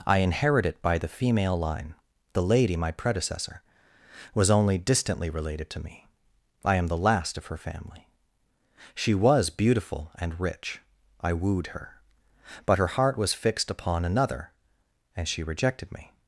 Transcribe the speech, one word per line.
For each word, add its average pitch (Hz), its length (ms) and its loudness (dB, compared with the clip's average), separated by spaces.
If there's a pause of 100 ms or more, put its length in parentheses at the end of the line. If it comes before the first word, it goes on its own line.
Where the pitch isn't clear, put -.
I 98 120 4
inherit 110 480 2
it - 160 -4
by 85 160 2
the 82 100 -4
female 101 500 0
line. 78 360 -6 (400)
The 92 80 0
lady, 101 340 2
my 82 160 -2
predecessor, - 680 -6 (720)
was 98 160 4
only 104 280 6
distantly 92 520 0
related 78 420 -6
to 78 120 -10
me; - 240 -16 (580)
I 98 100 4
am 90 120 2
the 82 100 0
last 98 400 2
of 90 100 -12
her 80 100 -10
family. - 500 -14 (880)
She - 180 0
was 117 380 4
beautiful 101 680 0
and 82 220 -6
rich; - 420 -6 (400)
I 87 120 -2
wooed 90 340 0
her; - 340 -16 (640)
but 95 140 4
her 92 180 2
heart 131 220 2
was 104 180 0
fixed - 360 -2
upon 87 340 -2
another, 90 460 0 (680)
and 85 100 -4
she - 160 -6
rejected 80 480 -4
me. - 220 -18 (140)